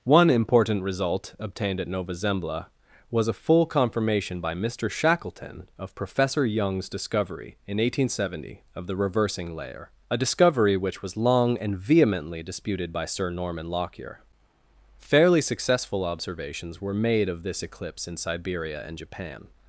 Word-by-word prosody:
One 165 +6 +8
important 115 -3 +4
result 95 0 -3
obtained 100 -2 -4
at - - -4
Nova 95 0 -5
Zembla 95 0 -3 0.5
was 115 -1 +2
a 115 - +1
full 160 +10 +4
confirmation 110 - 0
by 80 -1 -3
Mister 115 +3 -3
Shackleton 165 +7 -1
of - - -11
Professor 135 +2 0
Young's 100 -5 -1
discovery - - -4
in 100 +1 -3
eighteen 125 +3 +1
seventy 100 -6 -5
of 90 - -9
the 95 - -4
"Reversing 95 -3 -1
Layer," 80 - -11 0.2
a 120 - +1
discovery 130 - +5
which 95 0 -4
was 95 -1 -8
long 120 +1 +4
and 100 -2 -3
vehemently 90 - +3
disputed 90 0 -6
by 85 - -3
Sir 95 -2 -3
Norman 85 -2 -6
Lockyer. 90 0 -6 0.8
Fairly 165 +3 +6
successful 125 -8 0
observations 85 0 -7
were 100 +1 -5
made 110 0 +2
of 85 -2 -6
this - - -4
eclipse - - -9
in 85 - -9
Siberia 85 -2 -5
and 80 +1 -11
Japan. 80 - -12
100 Hz, 150 wpm, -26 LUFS, 90-115 Hz, 0.8 s, One